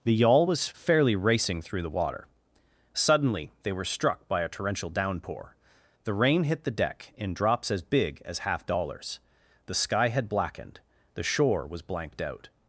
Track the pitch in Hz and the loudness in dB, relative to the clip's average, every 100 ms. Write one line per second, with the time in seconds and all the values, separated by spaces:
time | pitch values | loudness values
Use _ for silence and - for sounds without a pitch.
0 | 117 113 117 135 170 165 - - - 156 | 2 4 8 8 6 0 -4 -4 2 4
1 | 135 101 101 117 - 85 - 95 82 85 | 4 4 2 2 0 -4 -4 -6 -4 -2
2 | 78 62 - _ _ _ _ _ _ - | -2 -4 -14 _ _ _ _ _ _ -2
3 | - 151 139 95 76 _ 104 92 92 - | 4 4 4 0 -6 _ -4 -4 -4 0
4 | 147 - _ 92 82 - 101 98 87 87 | 0 -2 _ -2 0 -4 -4 -4 -4 -2
5 | 98 90 - 64 - _ _ _ _ _ | -2 -4 -8 -12 -14 _ _ _ _ _
6 | - 101 127 160 147 156 - 104 87 - | -6 0 2 2 0 -2 -4 -2 -2 -4
7 | - - 101 85 104 117 - 101 - 139 | -20 -8 -6 0 0 0 -2 -4 0 0
8 | 85 69 - 87 101 85 - 90 78 - | 0 -4 -10 -6 -4 -4 -2 -4 -4 -8
9 | - - _ _ _ _ - - - 107 | -12 -14 _ _ _ _ -8 -6 -2 0
10 | 120 123 110 101 85 - 50 - _ _ | 2 0 -2 -2 -2 -6 -16 -20 _ _
11 | _ - - - 143 92 71 85 - 90 | _ -6 -4 2 2 2 -2 -10 -8 -8
12 | 80 - 78 58 - _ | -6 -6 -8 -8 -16 _